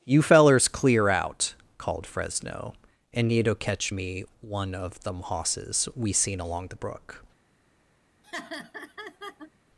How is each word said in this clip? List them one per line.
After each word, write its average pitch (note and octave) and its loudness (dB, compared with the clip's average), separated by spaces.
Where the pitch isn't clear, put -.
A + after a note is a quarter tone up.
"You C#3 6
fellers D3+ 8
clear A#2 2
out," E2 -2
called - -6
Fresno, - -8
"and A#2+ 2
need A2+ 4
to G#2+ 2
catch - -4
me F#2 -6
one G2 -6
of F#2 -10
them F2+ -8
hosses - -4
we A2+ -2
seen F#2+ -2
along E2+ -8
the - -14
brook." - -14